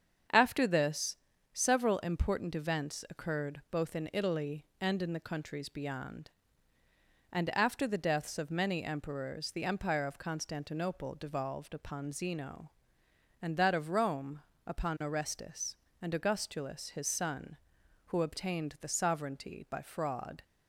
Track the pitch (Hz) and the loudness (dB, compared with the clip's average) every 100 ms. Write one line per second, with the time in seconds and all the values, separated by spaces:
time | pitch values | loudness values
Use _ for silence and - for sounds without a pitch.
0 | _ _ _ 214 247 - 240 165 147 151 | _ _ _ 8 8 6 6 6 6 2
1 | - - _ _ _ - - 254 240 202 | -4 -6 _ _ _ 0 4 6 6 2
2 | 175 170 - 196 175 160 156 160 147 - | 2 2 2 2 0 -2 0 0 0 -8
3 | - - 175 151 143 143 - 165 165 170 | -10 -8 -2 0 -2 -6 -4 0 0 -2
4 | 156 202 202 160 147 151 - _ 190 196 | -2 0 2 2 -2 -6 -10 _ 0 2
5 | 175 165 - 156 151 147 143 147 143 131 | 0 -2 -2 -6 -4 -8 -6 -6 -4 -4
6 | 135 - 151 _ _ _ _ _ _ _ | -6 -10 -14 _ _ _ _ _ _ _
7 | _ _ _ 175 165 - 226 - 262 202 | _ _ _ -2 0 4 2 2 0 2
8 | 165 151 - - 147 165 196 175 - 151 | 2 2 0 -6 -2 0 2 0 -2 -4
9 | 156 139 131 156 - 175 180 196 196 156 | -4 -4 -4 -6 -6 -4 -2 -2 2 2
10 | 139 - 175 160 - 151 143 156 180 - | 0 -4 -6 -4 -4 -6 -4 -2 -2 -2
11 | 135 151 147 143 135 143 147 151 - 143 | -8 -6 -4 -2 -2 -6 -8 -10 -6 -6
12 | 143 143 180 165 139 - 160 _ _ _ | -4 -4 -4 -4 -6 -10 -16 _ _ _
13 | _ _ _ _ 175 160 190 175 151 196 | _ _ _ _ -4 4 6 4 2 2
14 | 226 143 139 147 - _ - - 175 156 | 4 2 -4 -10 -14 _ -8 -2 -2 -2
15 | 151 151 147 - - - - - _ _ | 0 0 -2 -6 -10 -6 -8 -8 _ _
16 | 175 165 202 208 - 160 139 156 - - | -2 0 2 0 -2 -4 -6 -8 -8 -4
17 | 143 - 170 135 - 156 _ _ _ - | -2 0 -2 -2 -8 -16 _ _ _ -20
18 | - 180 160 - 190 175 151 - 151 - | -2 0 0 0 -2 -2 -2 -6 -4 2
19 | 175 156 143 135 - - - 139 147 - | 2 2 -2 -6 -10 -12 -6 -6 -6 -2
20 | 151 127 - 151 - _ | -2 -2 -6 -12 -16 _